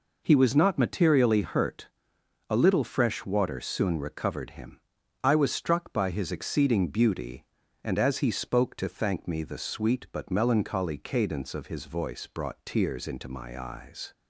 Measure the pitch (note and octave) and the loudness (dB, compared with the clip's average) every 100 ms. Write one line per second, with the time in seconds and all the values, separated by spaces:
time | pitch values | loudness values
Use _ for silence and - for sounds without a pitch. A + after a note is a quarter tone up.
0 | _ _ - C#3+ B2+ C#3 F#3+ - A#2+ - | _ _ 4 6 6 6 4 2 0 2
1 | D#3+ C#3+ A#2+ G#2+ E2+ C#3+ D#2+ - - _ | 4 6 4 2 2 -2 -2 -4 -20 _
2 | _ _ _ _ _ A2 E3+ F#3+ A#2 - | _ _ _ _ _ 4 4 4 -2 0
3 | A#2+ - - G2+ F2+ C2 - - G2 E2 | 0 0 -2 0 0 -2 -8 0 0 0
4 | C#2+ - G#2 D#2 B1 - B1 - _ _ | -4 -4 -4 -4 -10 -12 -16 -16 _ _
5 | _ _ C3 D3+ C#3 - - E3+ - - | _ _ 2 2 2 0 0 0 0 -2
6 | F#2+ F2 E2+ E2+ - - C#3 A2 E2+ F#2 | -2 -2 -4 -4 -2 0 4 4 2 2
7 | A#2 F#2 A#1+ A#1+ _ _ _ _ A2+ F#2+ | 2 2 -6 -10 _ _ _ _ -4 0
8 | C3 C3+ C3 - - B2 B2 - F#2 - | 0 0 -2 -2 0 0 0 -4 -8 -2
9 | G#2 F#2+ - D#2+ D#2 C#2+ - - G#2+ B2+ | -2 -2 -2 -4 -4 -8 -8 -2 0 0
10 | - D#2 - F#2+ A#2+ A2+ F#2+ G2 F2+ D2 | -4 -8 -2 0 2 2 0 -2 -2 -4
11 | - B2+ G2+ D2 C#2 D2+ - D2+ C#2+ E2 | -4 -2 0 -2 -4 -8 -6 -8 -6 -4
12 | C#2+ B1 - - D2 - - A2+ F2+ B1+ | -4 -6 -10 -6 -6 -8 -4 -2 0 -2
13 | D2+ C2 C2+ C2 A#1+ B1 B1 A1+ A#1 - | -8 -8 -8 -10 -10 -10 -10 -12 -14 -16
14 | - _ | -16 _